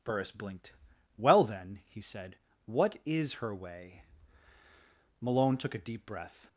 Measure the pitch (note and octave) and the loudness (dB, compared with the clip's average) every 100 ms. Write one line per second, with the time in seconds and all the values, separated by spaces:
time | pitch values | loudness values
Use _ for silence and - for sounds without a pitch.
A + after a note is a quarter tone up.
0 | - G#2+ F#2 - G2+ F#2 - - - _ | -2 -4 -4 -8 -10 -12 -18 -20 -20 _
1 | _ - B2 G3+ B2 G2 F#2 G2+ _ A2 | _ 2 8 8 6 -2 -10 -14 _ -12
2 | - G#2+ F#2 - _ _ - A#2 G#3 - | -10 -10 -12 -16 _ _ -2 2 2 2
3 | D3 D#3+ D3 - A2+ G2 F2+ F2 F2+ F#2+ | -2 -2 -2 -4 -6 -6 -10 -12 -14 -20
4 | - - - - - - - - _ _ | -20 -20 -20 -20 -20 -20 -20 -20 _ _
5 | _ _ A#2+ B2 C3+ C3 C3 A2 - A2+ | _ _ 0 4 4 2 -2 -6 -10 -12
6 | - F#2+ E2+ - - | -10 -12 -12 -18 -20